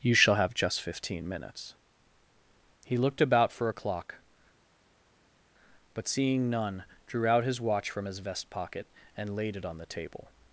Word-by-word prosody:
You 120 Hz, -1 st, +5 dB
shall 110 Hz, -, +10 dB
have 100 Hz, -3 st, +2 dB
just -, -, +1 dB
fifteen 85 Hz, +1 st, -6 dB
minutes." 95 Hz, -3 st, -9 dB, 1.1 s
He 125 Hz, -, -1 dB
looked 135 Hz, +3 st, +1 dB
about 120 Hz, -6 st, +6 dB
for 115 Hz, -1 st, -2 dB
a -, -, 0 dB
clock, 95 Hz, -, -6 dB, 1.8 s
but -, -, -8 dB
seeing 130 Hz, -2 st, +2 dB
none 105 Hz, -5 st, -3 dB, 0.2 s
drew 115 Hz, -1 st, 0 dB
out 120 Hz, +1 st, +6 dB
his 130 Hz, -1 st, -1 dB
watch 105 Hz, -3 st, 0 dB
from 100 Hz, -1 st, -6 dB
his 95 Hz, 0 st, -7 dB
vest 95 Hz, -1 st, -6 dB
pocket -, -, -8 dB, 0.3 s
and 105 Hz, -1 st, -6 dB
laid 105 Hz, -1 st, -3 dB
it -, -, -8 dB
on 80 Hz, -, -8 dB
the 85 Hz, -, -12 dB
table. -, -, -10 dB
110 Hz, 165 wpm, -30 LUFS, 100-120 Hz, 1.8 s, shall